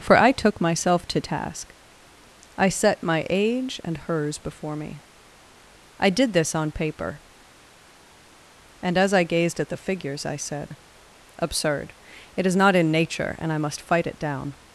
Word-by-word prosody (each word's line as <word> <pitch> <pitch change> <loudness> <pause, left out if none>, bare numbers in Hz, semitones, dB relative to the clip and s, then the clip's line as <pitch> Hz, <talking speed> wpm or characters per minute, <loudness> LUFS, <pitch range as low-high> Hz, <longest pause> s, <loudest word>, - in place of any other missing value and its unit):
For - - +7
I 235 - +9
took 215 -6 +1
myself 175 +1 +2
to - - 0
task; - - -7 0.8
I 195 - +5
set 205 +3 +2
my 160 -2 +1
age 245 +9 0
and 165 -3 -6
hers 150 -2 -3
before 150 -1 -9
me; 150 -1 -11 1.0
I 195 - +5
did 245 +4 +2
this 165 -1 +2
on 155 -1 -1
paper, 155 -1 -6 1.6
and 180 0 0
as 195 +2 +4
I 185 -2 +6
gazed 170 0 0
at 155 -3 -3
the 175 - -6
figures 150 -7 -5
I - - -5
said. 145 +1 -7 0.6
Absurd; - - -2 0.4
it 185 - 0
is 185 - +3
not 195 0 +6
in 165 -3 +4
nature, 160 0 0
and 160 - -4
I 155 - -1
must 150 -1 -3
fight 170 -2 +1
it - - -7
down.' 145 -2 -6
170 Hz, 165 wpm, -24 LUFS, 155-190 Hz, 1.6 s, I